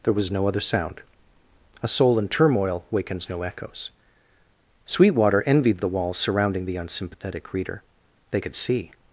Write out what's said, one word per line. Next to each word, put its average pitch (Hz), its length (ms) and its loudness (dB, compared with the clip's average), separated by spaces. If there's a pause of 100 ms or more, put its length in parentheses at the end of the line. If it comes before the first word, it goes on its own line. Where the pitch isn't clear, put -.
There 113 100 2
was 98 180 -2
no 98 160 0
other 98 120 0
sound; 90 420 -2 (800)
a 123 40 -2
soul 123 300 4
in 104 100 -2
turmoil 98 640 2
wakens 95 380 -4
no 87 140 -6
echoes. - 480 -10 (920)
Sweetwater 110 600 4
envied 131 340 2
the 98 80 -2
walls 90 300 -2
surrounding 98 480 0
the 90 120 -6
unsympathetic 87 760 -8
reader. 95 300 -6 (480)
They 101 100 0
could - 160 -2
see. 120 360 0 (220)